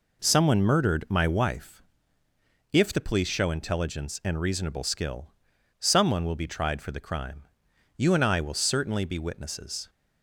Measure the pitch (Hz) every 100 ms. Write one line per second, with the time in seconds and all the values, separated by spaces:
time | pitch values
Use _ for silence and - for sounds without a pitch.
0 | _ _ - 156 165 104 98 151 120 78
1 | - 90 82 90 117 64 - - _ _
2 | _ _ _ _ _ _ _ 156 202 -
3 | - 104 90 - 90 80 - 87 82 78
4 | 71 - 98 80 90 92 85 67 64 -
5 | 80 62 76 _ _ _ _ _ - 175
6 | 202 92 82 80 78 - 78 76 - 71
7 | - 78 65 69 - _ _ _ _ -
8 | 147 175 120 90 73 - - 135 143 104
9 | 87 87 82 - 73 - - - - _
10 | _ _